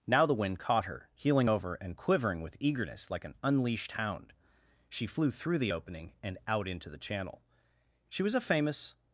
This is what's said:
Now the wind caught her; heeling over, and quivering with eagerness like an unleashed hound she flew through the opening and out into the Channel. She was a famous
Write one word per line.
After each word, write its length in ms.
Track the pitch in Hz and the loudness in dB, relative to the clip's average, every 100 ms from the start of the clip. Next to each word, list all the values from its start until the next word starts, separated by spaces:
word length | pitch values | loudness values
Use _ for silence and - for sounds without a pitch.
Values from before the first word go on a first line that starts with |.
| - | 4
Now 180 | 127 | 6
the 80 | 156 | 6
wind 240 | 120 98 95 | 4 2 -2
caught 280 | - 117 | 2 2
her; 260 | 95 - - | 2 -8 -12
heeling 340 | _ 143 139 | _ 2 4
over, 300 | 120 107 90 | 6 4 0
and 220 | 87 92 85 | -6 -8 -4
quivering 440 | - 185 113 85 | 2 2 2 -2
with 140 | 80 - | -6 -2
eagerness 500 | 143 139 90 - - | -2 0 -4 -6 -6
like 140 | 90 | -6
an 100 | 80 - | -6 -4
unleashed 500 | 139 139 123 113 - | 2 2 2 -2 -4
hound 420 | - 110 87 73 _ _ _ _ _ _ | -4 -4 -4 -10 _ _ _ _ _ _
she 160 | - 113 | -6 -4
flew 240 | - 151 | 0 0
through 280 | - 160 170 | 0 -2 0
the 160 | 113 | 0
opening 420 | 85 - 82 82 _ | -2 -6 -12 -12 _
and 160 | 101 92 - | -8 -8 -2
out 200 | 110 95 | -2 -2
into 240 | 90 82 | -6 -8
the 80 | 73 | -12
Channel. 420 | - 101 90 - _ _ _ _ _ _ _ | -6 -4 -4 -10 _ _ _ _ _ _ _
She 160 | - | -2
was 120 | 196 | 0
a 60 | 247 | 0
famous 540 | - 160 151 147 - - _ | 2 2 2 0 -6 -10 _